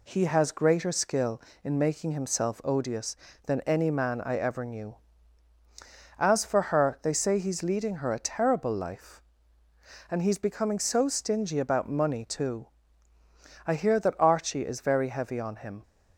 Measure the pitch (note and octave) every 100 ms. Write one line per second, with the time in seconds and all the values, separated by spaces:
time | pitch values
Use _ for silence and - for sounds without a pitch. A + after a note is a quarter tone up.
0 | - F#3+ F3 D#3+ D3+ - D#3 E3+ F3+ E3+
1 | - C#3 A#2+ A2+ - - C#3 C#3+ D3+ D#3
2 | D#3+ D3+ B2+ - A#2 A#2 - C3+ B2+ A2+
3 | - - - - - C#3 - D#3+ D#3+ C#3+
4 | B2+ A#2+ - B2 A#2+ B2 A#2+ A2+ G#2+ -
5 | _ _ _ _ _ _ _ - - -
6 | - - F3 G#3+ - G3+ - D#3 C#3 C#3
7 | D#3+ D3+ G3+ G3 F#3 F3+ F3 G3+ G#3+ F3
8 | C#3 A2+ - - B3 A3+ B2+ G#2+ F2 G2
9 | - - _ _ _ _ _ _ - -
10 | - F3 F#3 G3 G#3 - A3 G#3 - A#3
11 | C#4 - - G#3+ G3+ D3+ C3 C3 - D3
12 | D3+ B2 A2+ - C#3 A2+ - _ _ _
13 | _ _ _ _ - - - D#3 G#3 A3
14 | F#3+ - D#3+ E3 - C#3+ - A#2+ C#3+ C3+
15 | C3 C3 B2+ A#2+ A2+ A2 A2+ G2+ - _
16 | _